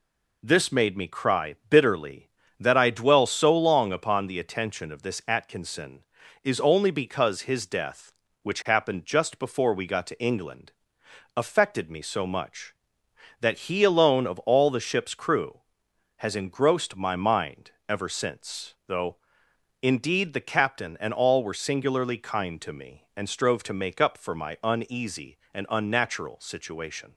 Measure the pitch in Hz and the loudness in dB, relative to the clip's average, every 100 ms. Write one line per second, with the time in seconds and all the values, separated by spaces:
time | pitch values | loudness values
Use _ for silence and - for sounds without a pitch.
0 | _ _ _ _ 110 175 - 131 110 95 | _ _ _ _ 2 2 4 2 2 0
1 | 87 - 117 92 78 73 _ 147 131 87 | -8 -2 2 2 0 -12 _ 6 8 0
2 | 73 67 _ _ _ _ 117 127 123 113 | -6 -14 _ _ _ _ 2 4 4 2
3 | 120 143 120 - 151 165 165 147 107 90 | 6 6 4 4 4 6 4 4 2 -2
4 | 110 101 98 92 82 - 110 - 80 76 | 0 0 0 -6 -6 -6 -6 -6 -12 -10
5 | 95 - - 113 - 98 82 - 71 67 | -10 -8 -4 -4 -4 -12 -10 -12 -14 -18
6 | _ _ - _ 139 127 139 185 196 147 | _ _ -20 _ -4 0 4 4 2 -2
7 | 123 - 117 92 - 131 101 95 71 - | -6 0 0 0 -6 -6 -4 -6 -6 -10
8 | - _ _ _ 104 95 - 110 - 95 | -20 _ _ _ -6 -6 2 2 2 -8
9 | - 143 160 - 131 - 127 95 90 95 | 0 0 0 -8 -8 0 0 0 -2 -4
10 | - 95 117 113 78 64 - _ _ _ | -4 -4 -2 -2 -6 -14 -20 _ _ _
11 | _ - _ - - - 208 120 80 80 | _ -20 _ -6 0 2 2 0 -8 -12
12 | - 104 92 92 71 - - _ _ _ | -8 -4 -2 -4 -6 -12 -18 _ _ _
13 | _ _ - _ 113 101 - 185 202 165 | _ _ -20 _ -2 -2 -6 2 4 6
14 | 160 131 120 90 - 131 143 123 - 127 | 6 6 0 -4 2 4 4 2 -2 -2
15 | - - - 143 76 - _ _ _ _ | -2 -8 0 0 -2 -12 _ _ _ _
16 | _ _ 110 101 92 104 143 170 - 95 | _ _ -6 -6 -8 2 2 2 -4 -6
17 | 95 90 104 110 78 - - _ - 104 | -4 0 2 2 0 -12 -20 _ -6 -4
18 | 90 - 90 69 - - - _ - 90 | -4 -6 -6 -8 -14 -14 -14 _ -6 -4
19 | 87 - _ _ _ _ _ _ 127 127 | -4 -8 _ _ _ _ _ _ 0 0
20 | 147 185 190 135 - 165 135 - 90 82 | -2 -2 -2 -6 -2 0 0 -2 -12 -6
21 | 107 107 127 131 107 92 - 139 135 131 | -6 2 4 2 0 -6 -4 -2 -2 -2
22 | 123 120 - 107 92 80 - 71 65 71 | -4 -6 -6 -4 -4 -8 -12 -14 -16 -20
23 | _ - 101 - 123 120 - 98 92 - | _ -10 -8 0 0 0 -4 -6 -6 0
24 | 151 - - 82 78 80 113 113 113 123 | 0 0 -10 -8 -8 -4 -2 -2 -4 -8
25 | 113 87 67 _ _ 98 101 110 104 117 | -8 -10 -16 _ _ -12 -4 -4 0 0
26 | 117 - 76 - - 82 - 80 80 - | -2 -6 -10 -12 -14 -14 -12 -10 -10 -12
27 | 52 | -16